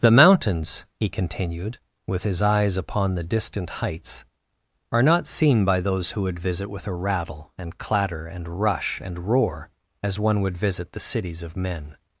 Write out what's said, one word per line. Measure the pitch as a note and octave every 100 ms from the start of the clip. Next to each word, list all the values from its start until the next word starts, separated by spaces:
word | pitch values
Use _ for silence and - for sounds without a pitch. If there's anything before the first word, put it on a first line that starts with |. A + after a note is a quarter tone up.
"The | A#2
mountains" | A#2 E3 G3 - E2+ D#2+ - - _
he | G#2
continued, | - F#2 - F2 E2 G2+ - _ _ -
with | F#2
his | G#2+ F2+
eyes | G#2 G#2+ G#2
upon | F#2 - G#2 G2
the | F#2
distant | E2 A2 - G2+ F2 -
heights | A2 D#2+ - - - _ _ _ _ _ _
"are | A#2
not | C#3 E3+ D3+
seen | - D3+ A#2+
by | F#2+ F#2
those | F#2+ F#2+ F2+
who | -
would | F#2+ E2+
visit | F#2 F2 G2+
with | G2 -
a |
rattle | F2+ F#2+ F#2 E2 D#2 D2
and | - E2+ -
clatter | - G#2 G2 E2
and | E2 F2 E2+
rush | F2 G#2+ F2+ - -
and | - F2 F2
roar | B2+ G#2 D2+ D#2 _ _ _
as | G2+ G2+
one | G#2+ G#2
would | G2 F2
visit | G2+ F#2 F2+
the | G#2
cities | - A#2 F#2 E2
of | E2+
men. | F#2+ F#2 E2 D2+ - _ _